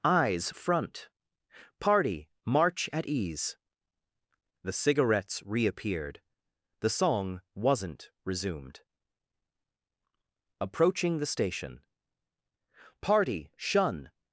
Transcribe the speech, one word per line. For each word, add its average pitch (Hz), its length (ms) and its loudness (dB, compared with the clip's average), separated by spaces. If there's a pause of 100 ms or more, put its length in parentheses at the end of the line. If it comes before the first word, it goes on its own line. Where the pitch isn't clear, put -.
Eyes 135 480 2
front! - 600 -4 (680)
Party, 143 500 2 (160)
march 156 480 2
at 156 140 -4
ease!" 95 500 -4 (1040)
The 95 100 -6
cigarettes 123 720 0
reappeared, 101 760 -2 (600)
the 110 80 0
song 98 520 0 (140)
wasn't 98 560 -2 (140)
resumed. 87 560 -6 (1800)
Approaching 170 560 2
the 143 100 -2
station, 76 580 -4 (1160)
"Party, 139 560 2
'shun!" 104 540 -2 (220)